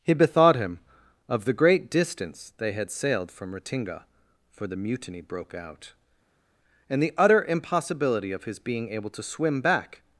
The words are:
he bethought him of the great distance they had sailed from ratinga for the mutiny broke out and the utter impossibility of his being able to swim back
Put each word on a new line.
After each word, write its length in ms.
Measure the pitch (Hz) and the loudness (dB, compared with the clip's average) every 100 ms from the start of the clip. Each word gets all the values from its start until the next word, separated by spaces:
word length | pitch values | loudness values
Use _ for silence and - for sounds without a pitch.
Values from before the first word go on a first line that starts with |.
he 100 | - | 2
bethought 420 | 156 160 165 165 | 4 4 8 6
him 240 | 139 95 87 _ _ _ _ - | 6 -2 -8 _ _ _ _ -4
of 160 | 120 | -2
the 80 | 104 | -2
great 360 | 113 160 185 - | 2 4 4 0
distance 640 | 160 170 - 85 - - _ | -2 -2 -6 -10 -12 -20 _
they 140 | 110 | -6
had 200 | 101 98 | -4 -6
sailed 400 | - 139 113 90 | -4 -2 -2 -4
from 220 | - 95 | -10 -12
ratinga 520 | 95 - 131 101 80 _ _ _ _ _ | -10 -8 -6 -6 -10 _ _ _ _ _
for 180 | - 101 | -10 -8
the 80 | |
mutiny 460 | 92 104 127 - 90 | -6 -4 -6 -8 -14
broke 320 | 80 90 85 | -10 -12 -10
out 400 | 87 82 78 - _ _ _ _ _ _ _ _ _ _ | -12 -12 -16 -20 _ _ _ _ _ _ _ _ _ _
and 120 | 139 | 0
the 120 | 156 - | 0 4
utter 280 | 202 220 | 6 6
impossibility 880 | - 165 - 175 - 156 139 110 95 | 4 -4 0 -2 -2 -2 0 0 -2
of 140 | 95 | -6
his 140 | - 101 | -8 -8
being 300 | - 120 113 | -6 -6 -6
able 220 | 107 104 | -8 -8
to 120 | - | -10
swim 380 | - - 156 139 | -12 -2 -2 2
back 420 | 147 185 - - _ | 2 0 -2 -20 _